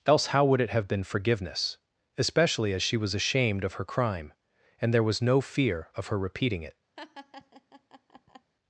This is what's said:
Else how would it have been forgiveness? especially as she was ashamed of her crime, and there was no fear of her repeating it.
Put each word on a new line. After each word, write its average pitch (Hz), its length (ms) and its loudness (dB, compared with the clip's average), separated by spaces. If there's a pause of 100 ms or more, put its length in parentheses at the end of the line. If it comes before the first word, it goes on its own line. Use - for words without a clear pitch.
Else 147 200 4
how 143 180 4
would 135 160 4
it 107 100 0
have 107 160 0
been 101 160 -2
forgiveness? 98 720 -2 (400)
especially 123 560 2
as 95 100 -2
she - 140 0
was 104 180 -2
ashamed 104 480 0
of 95 120 -6
her 98 100 -8
crime, 98 480 -4 (480)
and 117 120 0
there 117 80 4
was 110 200 0
no 127 200 4
fear 98 540 -2
of - 120 -8
her 104 120 -2
repeating 95 420 -2
it. 73 140 -14 (1900)